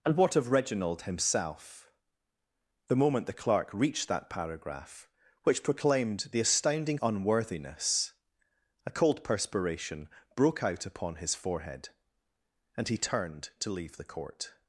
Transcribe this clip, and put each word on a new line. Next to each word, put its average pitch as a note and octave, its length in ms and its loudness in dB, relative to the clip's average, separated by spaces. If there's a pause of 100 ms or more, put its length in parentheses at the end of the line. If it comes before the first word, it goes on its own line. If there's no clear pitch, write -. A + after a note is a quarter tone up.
And D#3 140 4
what F#3 180 4
of B2+ 140 4
Reginald G#2 540 2
himself? - 880 -4 (960)
The B2 80 2
moment C3+ 320 2
the F#2+ 60 -8
clerk - 380 2
reached C3 360 0
that - 220 -2
paragraph D#2+ 800 -8 (360)
which - 200 2
proclaimed C3 680 2
the A#2+ 80 0
astounding D3 640 2
unworthiness, G2 1120 0 (720)
a - 60 -4
cold D#3 320 4
perspiration E2+ 840 -2 (280)
broke D3+ 280 2
out F#2 220 -2
upon F2 300 -6
his E2 180 -6
forehead; D#2 560 -6 (880)
and A2+ 120 -4
he A2+ 80 0
turned E2 600 -4
to - 140 -6
leave F2 260 -8
the D2+ 80 -12
court. - 480 -12 (160)